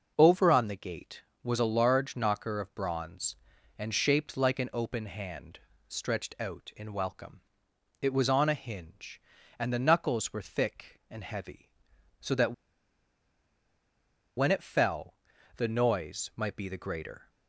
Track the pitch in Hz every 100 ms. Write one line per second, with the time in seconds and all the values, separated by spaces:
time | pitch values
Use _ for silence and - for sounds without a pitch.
0 | _ - 160 180 180 135 113 101 92 82
1 | - - _ _ 120 120 113 113 120 131
2 | 139 - 110 104 113 104 98 - 95 82
3 | 80 87 - - - _ _ - 110 110
4 | - 143 - - 131 131 123 120 117 117
5 | 107 95 95 78 - - _ _ _ -
6 | - 113 - - 107 82 - - 107 101
7 | 95 - 85 - _ _ _ _ _ _
8 | 139 135 127 135 151 143 - 101 82 -
9 | - - _ - - - 120 120 135 170
10 | - 117 - 107 - - 117 - - _
11 | _ 110 95 104 90 78 _ _ _ _
12 | _ _ - 127 117 120 _ _ _ _
13 | _ _ _ _ _ _ _ _ _ _
14 | _ _ _ - 139 196 - - 110 78
15 | - _ _ _ _ - 117 113 120 98
16 | 80 - - - 107 - 95 92 98 82
17 | 73 - _ _